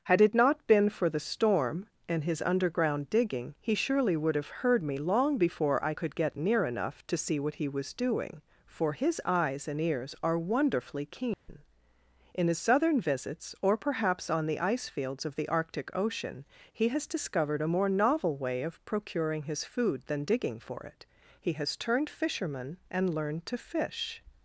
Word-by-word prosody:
Had 185 +1 +6
it 215 -1 +8
not 270 +6 +5
been 205 -1 +7
for 185 -5 0
the 155 -1 -2
storm 170 - +1 0.2
and 165 -2 0
his 165 -1 -1
underground 165 -5 +1
digging, 210 - 0
he 220 -1 +1
surely 255 -7 +2
would 155 0 +1
have 145 0 -2
heard 245 -3 +2
me 145 -3 -3
long 235 - +2
before 165 - +2
I 155 +1 +1
could 155 -1 -5
get 155 -4 -1
near 210 +10 +3
enough 120 +3 -4
to 175 - 0
see 155 -1 -1
what 150 +1 -3
he 150 - -2
was 140 0 -5
doing; 240 -10 -2 0.2
for 155 -2 -2
his 310 - 0
eyes 155 -5 +1
and 150 +1 -3
ears 145 -5 -1
are 165 0 +2
wonderfully 170 - 0
keen. 210 -3 -7 0.8
In 175 -2 +1
his 170 -1 +2
southern 280 - +4
visits, 145 - -4
or 200 +3 +4
perhaps 220 -12 0
on 160 0 +1
the 155 - -1
ice 215 +9 0
fields 135 0 -5
of 150 -3 -6
the 155 - -3
Arctic 165 -3 -2
ocean, 190 - -3 0.3
he 230 0 +2
has 300 +3 -2
discovered 155 - -1
a 155 - 0
more 185 +4 +2
novel 205 - +3
way 125 -1 -3
of 165 +1 -7
procuring 165 -8 -2
his 150 -1 -3
food 235 - -1
than 145 -1 -2
digging 230 +8 0
for - - -10
it. - - -16 0.3
He 175 - -1
has 150 -1 -2
turned 250 +6 +1
fisherman 155 - -3
and 185 -2 0
learned 155 +2 -3
to 245 - -3
fish. 315 +6 -4
170 Hz, 185 wpm, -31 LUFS, 150-220 Hz, 0.8 s, it